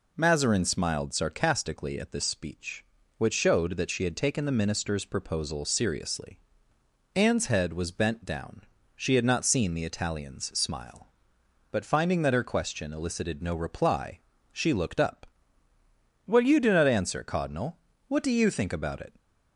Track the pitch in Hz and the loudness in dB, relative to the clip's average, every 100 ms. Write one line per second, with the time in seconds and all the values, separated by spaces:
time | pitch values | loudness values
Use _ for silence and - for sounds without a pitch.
0 | _ - 165 165 131 101 90 - 85 76 | _ 0 4 6 6 4 2 0 0 0
1 | 71 - 78 - 160 147 - 76 73 71 | -2 -2 -4 0 0 0 -4 -6 -6 -6
2 | - 73 - - 78 - - - _ _ | -6 -4 -4 -6 -10 -12 -14 -14 _ _
3 | _ _ 113 - 185 117 85 90 85 - | _ _ -2 2 2 4 2 -2 -4 -2
4 | 90 80 143 151 147 123 104 104 - 101 | -4 0 -2 -2 0 2 2 0 -2 -4
5 | - 101 - 80 73 76 73 - 113 67 | -2 -6 -4 -4 -4 -6 -4 0 0 -2
6 | - - - - _ _ _ _ _ _ | -6 -8 -10 -20 _ _ _ _ _ _
7 | _ 185 220 240 - 104 87 82 85 - | _ 2 4 2 2 2 2 0 -4 2
8 | 110 113 - 73 - - - _ _ _ | 0 0 -6 -8 -8 -18 -20 _ _ _
9 | - 131 120 127 - 143 95 82 82 - | 2 4 4 2 2 2 2 0 -4 -4
10 | 87 80 69 65 - - - 69 60 - | -4 -4 -8 -10 -8 -4 -4 -6 -10 -20
11 | - _ _ _ _ _ _ 107 - 151 | -20 _ _ _ _ _ _ -6 0 0
12 | 170 180 147 123 117 95 76 - 78 78 | 2 2 4 2 0 -2 -2 -8 -8 -6
13 | 85 - 82 76 85 82 82 - 165 76 | -6 -4 -6 -4 -4 -4 -4 -2 0 0
14 | - - _ _ _ - 170 110 80 - | -6 -14 _ _ _ -4 0 0 -2 0
15 | 143 - - _ _ _ _ _ _ _ | -2 -2 -20 _ _ _ _ _ _ _
16 | _ _ - 233 240 302 233 180 143 110 | _ _ 2 4 6 4 6 6 6 4
17 | 90 65 - 80 71 76 131 - _ _ | 0 -6 -4 -4 -4 -6 -8 -10 _ _
18 | _ 294 277 233 220 - 92 80 76 - | _ -2 0 2 2 2 -2 -2 -4 -6
19 | - _ _ _ _ | -12 _ _ _ _